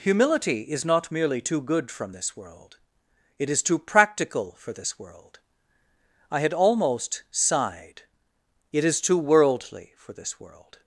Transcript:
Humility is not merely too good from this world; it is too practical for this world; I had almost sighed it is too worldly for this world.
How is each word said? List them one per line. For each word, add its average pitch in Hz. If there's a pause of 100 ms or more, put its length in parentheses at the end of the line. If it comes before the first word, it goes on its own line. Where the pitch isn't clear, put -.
Humility 202
is 139
not 165
merely 151
too 156
good 135
from 95
this 92
world; 90 (640)
it 143
is 143
too 165
practical 175
for -
this -
world; 82 (920)
I 151
had 156
almost 180
sighed - (680)
it 147
is 165
too 185
worldly 139
for -
this -
world. 82 (120)